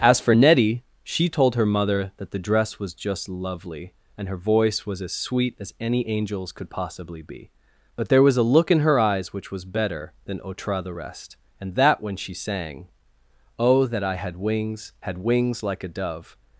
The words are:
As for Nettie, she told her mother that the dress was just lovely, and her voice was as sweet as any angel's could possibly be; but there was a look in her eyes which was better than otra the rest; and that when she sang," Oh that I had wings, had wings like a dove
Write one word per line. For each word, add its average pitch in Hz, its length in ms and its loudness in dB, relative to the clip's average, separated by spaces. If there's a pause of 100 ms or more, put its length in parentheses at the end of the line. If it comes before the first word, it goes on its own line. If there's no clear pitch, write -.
As 123 160 6
for - 140 4
Nettie, 123 540 6 (180)
she - 240 0
told 131 280 2
her 117 100 2
mother 101 520 0
that 98 140 -10
the 101 80 -6
dress 107 400 0
was 95 140 -8
just - 340 -6
lovely, 90 640 -8 (260)
and 98 120 -8
her 95 80 -6
voice 110 480 2
was 95 160 -6
as 90 100 -8
sweet 123 480 -4
as - 180 -12
any 120 300 -2
angel's 104 460 -4
could - 180 -12
possibly 87 500 -8
be; 71 300 -16 (460)
but 110 120 -4
there 131 140 6
was 139 140 6
a 120 80 4
look 143 260 4
in 165 100 4
her 147 200 4
eyes 101 320 0
which - 180 -10
was 95 140 -8
better 92 480 -4 (140)
than 98 160 -6
otra 95 420 -6
the 90 100 -8
rest; - 460 -12 (240)
and 95 140 -8
that 139 260 4
when 101 160 -6
she - 160 -10
sang," 87 560 -8 (720)
Oh 131 280 4
that 110 160 -2
I 95 120 -2
had 90 200 -6
wings, 110 640 -4
had 90 180 -8
wings 120 460 0
like 98 180 -4
a 92 80 -6
dove 82 460 -8 (240)